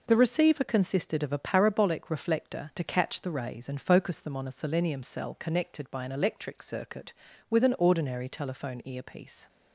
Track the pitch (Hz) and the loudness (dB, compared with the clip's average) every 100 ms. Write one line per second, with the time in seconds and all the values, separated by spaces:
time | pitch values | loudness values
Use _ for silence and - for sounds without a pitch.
0 | - 226 240 - 311 311 - 214 185 180 | 4 4 6 6 4 4 2 2 2 0
1 | - 151 143 143 - 190 214 202 196 165 | 0 -4 -2 -4 2 4 4 4 2 0
2 | - 156 - 160 _ 123 143 - 170 - | -4 -4 0 -2 _ -10 -8 -8 0 0
3 | - - 185 147 120 117 117 139 - 185 | 0 -2 -4 -4 -6 -8 -8 -6 6 6
4 | 185 - 151 139 131 - 143 160 175 135 | 6 -6 -6 -6 -6 -6 -2 0 0 -2
5 | - - 120 123 - 170 175 - 127 131 | -6 -6 -8 -6 -2 -2 -2 -10 -8 -8
6 | 127 135 196 - - - - 113 113 - | -6 -2 -2 -2 -12 -8 -8 -6 -8 -12
7 | - - - - _ 226 254 - 175 170 | -14 -20 -20 -20 _ 2 4 4 4 4
8 | 139 123 127 - 139 131 143 123 - 127 | 0 -4 -6 -6 -6 -6 -8 -8 -8 -10
9 | - - 107 - - _ _ | -10 -16 -14 -14 -16 _ _